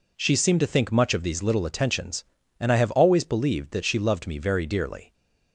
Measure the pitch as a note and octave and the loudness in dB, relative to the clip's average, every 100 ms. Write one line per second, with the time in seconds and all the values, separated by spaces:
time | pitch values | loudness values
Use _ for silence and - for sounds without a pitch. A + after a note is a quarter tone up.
0 | _ - - C#3 - F3 D3 D3 A2+ A2+ | _ -6 -2 0 2 2 2 0 2 2
1 | - F2+ E2+ E2 G2+ A2 E2 - C3 - | 2 0 -2 -2 -2 -2 -4 -2 -4 -4
2 | F2 - _ _ _ _ A#2+ A#2 A2+ C3 | -8 -12 _ _ _ _ 0 2 2 4
3 | F3 F3 - A2+ C#3+ E2 C#2+ G2 - A2+ | 4 4 2 -2 0 -2 -4 -4 -2 -2
4 | G#2+ F#2+ - D2+ F#2 F#2+ D#2+ G2 C#2+ G1+ | 0 -2 -4 -4 0 0 0 -2 -4 -8
5 | - _ _ _ _ | -16 _ _ _ _